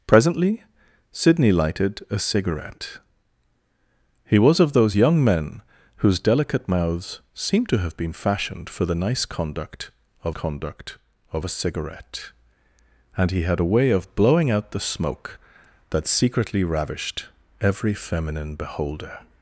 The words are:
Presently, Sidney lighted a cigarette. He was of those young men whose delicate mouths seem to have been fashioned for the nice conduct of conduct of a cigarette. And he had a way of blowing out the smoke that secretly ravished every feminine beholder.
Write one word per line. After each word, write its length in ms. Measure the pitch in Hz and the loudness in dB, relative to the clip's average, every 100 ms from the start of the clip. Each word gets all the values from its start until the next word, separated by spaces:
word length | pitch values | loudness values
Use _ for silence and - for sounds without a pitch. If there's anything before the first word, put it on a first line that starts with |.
| - | 8
Presently, 560 | 110 147 156 185 220 _ _ _ _ _ | 6 6 2 0 -2 _ _ _ _ _
Sidney 400 | - 170 165 120 | 2 4 6 6
lighted 500 | 87 78 - 98 - - | 6 2 0 -2 -2 -8
a 100 | 101 | -6
cigarette. 800 | - 107 92 76 - - - - _ _ _ _ _ _ _ _ _ _ _ _ | -2 -2 -2 -6 -8 -14 -16 -16 _ _ _ _ _ _ _ _ _ _ _ _
He 140 | _ 107 | _ 6
was 200 | 120 170 | 6 6
of 140 | 156 | 4
those 240 | - 110 98 | 4 4 4
young 280 | 127 170 | 4 4
men 380 | 123 85 73 - _ _ _ - | 4 2 -2 -12 _ _ _ 0
whose 220 | 104 90 | 2 2
delicate 480 | 107 127 147 - - | 2 2 0 -4 -2
mouths 520 | 90 85 85 - - _ | 0 0 -4 -8 -18 _
seem 320 | - - 202 247 | -12 -2 -2 0
to 100 | 113 | -2
have 180 | 87 - | -2 -4
been 180 | 82 | -8
fashioned 560 | - 101 101 - 80 - | -4 -4 -4 -6 -10 -14
for 160 | - 85 | -4 -2
the 100 | 85 | 0
nice 300 | 95 123 - | -2 -4 -6
conduct 680 | - 80 71 78 - - _ _ _ | -6 -6 -6 -10 -14 -18 _ _ _
of 120 | 82 | -8
conduct 680 | 80 80 71 73 - - - _ _ _ | -4 -6 -6 -10 -12 -18 -20 _ _ _
of 120 | 80 | -6
a 100 | 90 | -6
cigarette. 760 | - 87 82 76 - - - - _ _ _ _ _ _ _ _ - | -4 -4 -4 -8 -12 -16 -16 -16 _ _ _ _ _ _ _ _ -2
And 160 | 90 | 0
he 100 | 92 | 0
had 180 | 85 87 | -2 0
a 100 | 85 | 2
way 200 | 110 135 | 2 2
of 240 | 98 - | 0 -2
blowing 360 | - 107 165 147 | 2 4 4 2
out 220 | 104 104 | -2 -4
the 80 | 98 | -8
smoke 600 | - - 80 60 - - _ _ _ _ _ | -8 -4 -4 -4 -14 -20 _ _ _ _ _
that 160 | 80 - | -4 -2
secretly 580 | - 123 123 110 98 | 0 0 0 -2 -2
ravished 640 | 87 78 76 73 - - - _ _ _ | 0 -2 -4 -8 -10 -12 -16 _ _ _
every 340 | 98 98 110 | -2 0 -2
feminine 640 | 101 - 85 78 76 76 76 | -4 -4 -4 -4 -6 -8 -8
beholder. 640 | 76 - 73 76 - - - _ | -10 -6 -6 -6 -12 -16 -20 _